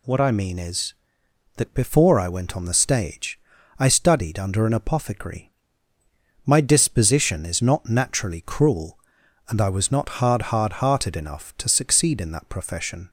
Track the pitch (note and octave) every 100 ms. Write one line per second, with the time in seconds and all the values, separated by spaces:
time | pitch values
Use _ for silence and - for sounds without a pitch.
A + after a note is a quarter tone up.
0 | B2 B2+ C#3 G#2+ F#2+ F2 F2 F2+ - _
1 | _ _ _ _ _ - A2+ - B2 D3+
2 | F3 C3 F2+ F#2 F2 F#2 F2 F2 - C3
3 | E2 - - - _ _ _ - C3+ -
4 | F3 D#3+ D#2+ G2 G2 G#2 A2+ A2+ - D#3
5 | - G2 F2 E2+ _ _ _ _ _ _
6 | _ _ _ _ - D3 C3+ D3 - -
7 | G#2 C#3+ - D#2 E2+ E2+ A#2+ D3 - A#2
8 | B2 - G2 E2 - - D3 F#2 D#2 _
9 | _ _ _ _ - A2 G2 F#2+ - C#3
10 | - - B2 A#2+ - A2 G#2+ - C3 C#3
11 | G2+ D#2+ D2+ D2+ - - - - B2+ -
12 | E3 A#2+ E2 D#2+ - F#2+ - E2 - F2
13 | F2+